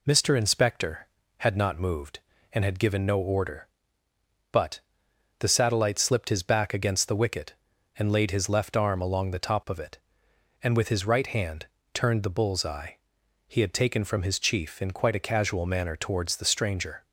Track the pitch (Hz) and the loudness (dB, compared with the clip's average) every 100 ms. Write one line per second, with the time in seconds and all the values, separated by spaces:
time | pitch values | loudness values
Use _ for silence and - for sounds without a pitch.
0 | - 147 - 135 104 - 123 - 82 80 | 4 2 4 2 2 4 2 2 -6 -6
1 | - _ _ _ 117 98 101 78 90 80 | -16 _ _ _ 0 2 0 0 -2 -2
2 | 71 - _ _ _ 110 98 95 110 98 | -6 -16 _ _ _ 0 0 2 0 2
3 | 98 101 92 95 92 - - _ _ _ | 0 0 0 0 -2 -6 -16 _ _ _
4 | _ _ _ _ _ 113 82 - _ _ | _ _ _ _ _ 0 0 -8 _ _
5 | _ _ _ _ 104 - 120 117 107 101 | _ _ _ _ 0 4 4 4 2 0
6 | - 120 - 104 - 110 104 104 101 95 | 0 0 0 -4 2 0 2 -2 -2 -2
7 | - 104 117 - 76 _ _ _ _ - | -2 0 0 -2 -12 _ _ _ _ -4
8 | 107 107 107 98 90 104 101 113 104 95 | 2 2 2 0 0 0 0 0 0 0
9 | 90 95 95 90 - 107 - 85 76 - | 0 0 -2 -4 -2 -2 -2 -8 -8 -14
10 | _ _ _ _ _ _ 123 113 107 107 | _ _ _ _ _ _ 0 2 2 0
11 | 95 120 139 113 85 78 - _ _ - | 2 0 0 -4 -4 -8 -16 _ _ -2
12 | 123 113 101 90 107 92 80 73 78 - | 0 2 0 0 0 0 -4 -6 -12 -16
13 | _ _ _ _ _ - 101 - 123 113 | _ _ _ _ _ 0 0 2 0 0
14 | 101 107 90 - - 107 78 - 95 92 | -2 0 0 0 0 -2 -4 -6 -6 0
15 | 120 104 - 113 104 95 87 92 87 78 | 0 0 -2 0 0 -2 0 0 -2 -6
16 | - 92 87 - - - 107 95 85 - | -4 -2 -2 -2 -2 0 0 -2 -6 -10
17 | _ | _